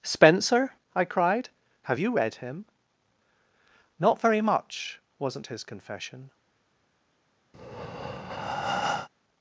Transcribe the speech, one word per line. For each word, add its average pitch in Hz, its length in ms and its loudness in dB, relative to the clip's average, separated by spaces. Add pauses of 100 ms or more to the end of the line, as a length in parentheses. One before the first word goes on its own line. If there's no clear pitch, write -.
"Spencer!" 208 680 6 (240)
I 185 100 2
cried. 185 440 0 (340)
"Have 123 160 -2
you 226 160 -2
read 113 220 0
him?" 139 300 -12 (1300)
"Not 190 220 2
very 214 220 2
much," - 580 -2 (180)
wasn't 135 300 -6
his 113 160 -10
confession. 117 680 -14 (3000)